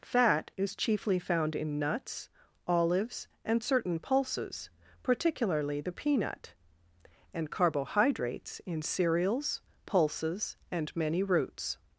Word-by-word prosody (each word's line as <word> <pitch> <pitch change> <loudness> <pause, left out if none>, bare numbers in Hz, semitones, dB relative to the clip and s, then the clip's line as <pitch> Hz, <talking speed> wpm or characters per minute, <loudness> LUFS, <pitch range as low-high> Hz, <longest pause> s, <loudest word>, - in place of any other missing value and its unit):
Fat 235 -11 +4
is 195 0 -2
chiefly 205 -3 +1
found 165 -3 0
in 150 -1 -2
nuts, 150 - -3 0.4
olives, 175 +5 +1 0.2
and 225 +1 +1
certain 245 -11 +1
pulses, 265 +8 -1 0.3
particularly 195 - +1
the 180 - -4
peanut; 280 - -1 0.8
and 160 -2 -3
carbohydrates 170 - +1
in 160 -4 -5
cereals, 185 - +1 0.3
pulses, 165 +1 +1
and 160 -3 -2
many 165 +3 +1
roots. 185 -4 0
180 Hz, 105 wpm, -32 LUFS, 160-225 Hz, 0.8 s, Fat